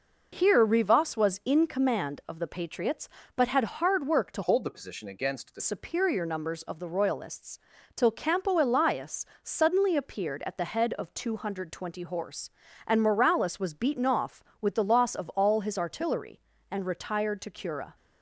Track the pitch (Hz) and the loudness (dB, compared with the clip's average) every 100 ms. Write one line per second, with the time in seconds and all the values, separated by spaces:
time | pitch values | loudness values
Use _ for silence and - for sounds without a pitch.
0 | _ _ _ - 381 339 220 226 196 247 | _ _ _ 2 6 6 6 4 6 4
1 | 320 - 202 185 - 294 320 262 262 220 | 4 2 0 0 2 2 2 2 0 2
2 | 143 143 - 160 165 - 170 - 190 311 | -2 -6 -12 -8 -6 -6 -8 -4 -4 -4
3 | - - - - 240 262 220 - 349 381 | -10 -18 -12 0 2 2 0 0 0 2
4 | 277 311 - - 175 240 175 - 92 - | 2 0 0 -2 0 2 0 -8 -12 -10
5 | 104 98 135 135 - - - 214 - 339 | -10 -4 -4 -4 -12 -10 -8 -6 -6 -2
6 | 381 220 170 160 156 165 - 165 170 180 | 0 0 -2 -4 -4 -6 -8 -8 -6 0
7 | 202 135 - - - - _ - - - | 0 0 -8 -14 -16 -20 _ -20 -20 2
8 | 233 226 302 359 381 359 262 254 320 135 | 2 2 0 0 2 2 2 2 2 0
9 | 139 - - - - - 311 370 392 320 | -6 -10 -12 -14 -12 0 2 4 2 0
10 | - - 165 139 - - 175 220 233 - | -2 -6 -4 -4 -6 -4 -4 0 0 -2
11 | 170 - 233 220 214 190 175 - 175 180 | -8 -6 -6 -4 -4 -6 -8 -8 -10 -8
12 | 160 170 131 - - _ - - - 220 | -6 -6 -6 -10 -14 _ -20 -16 0 2
13 | 214 208 269 339 180 - 185 151 254 247 | 4 4 4 4 0 -2 -6 0 -2 0
14 | 254 214 127 - _ _ 208 220 196 240 | 0 0 -2 -8 _ _ -2 0 4 4
15 | 240 - 160 - 202 220 202 196 170 - | 4 -2 -4 2 4 4 0 -4 -6 -4
16 | 330 190 69 - _ _ _ 202 185 170 | -2 -2 -4 -16 _ _ _ -4 -4 -4
17 | - 208 214 202 202 - 180 147 85 _ | -2 -2 0 -4 -8 -8 -6 -6 -8 _
18 | _ _ | _ _